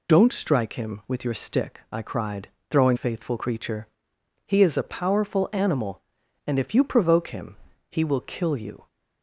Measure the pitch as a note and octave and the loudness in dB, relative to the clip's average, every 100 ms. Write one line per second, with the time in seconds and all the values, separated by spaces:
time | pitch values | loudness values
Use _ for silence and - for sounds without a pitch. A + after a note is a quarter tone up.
0 | - D#3+ A#3+ - - C3+ A2+ - A2 G#2+ | 6 6 6 2 0 0 0 -6 -8 -8
1 | - B2+ A#2+ A2+ - C3 - - _ A2+ | -6 -4 -4 -4 -2 -2 -4 -10 _ -10
2 | - B2 G#2+ G2+ - _ _ C#3+ B2+ A#2+ | -4 -4 -4 -6 -10 _ _ 2 4 2
3 | B2 A2+ - A#2+ - A2+ - G#2+ G#2+ _ | -2 -6 -6 -4 -4 -4 -6 -8 -8 _
4 | _ _ _ _ _ G3 F#3 C#3 - - | _ _ _ _ _ 4 4 2 -4 -4
5 | F#3 G3+ G#3 G3 F#3+ G3+ G3 C#3 G#2 - | -2 0 0 -2 -2 0 0 0 -2 -8
6 | _ _ _ _ - C3+ C3 A#3+ C#4 B3 | _ _ _ _ -2 -2 2 0 2 2
7 | E3+ E3+ E3+ G2 E2+ G2+ - _ _ - | 4 2 0 -12 -12 -18 -20 _ _ -4
8 | D#3+ C3+ - - E3+ C3+ G#2 - _ _ | 0 -2 -4 -6 -4 -4 -6 -12 _ _
9 | _ _ | _ _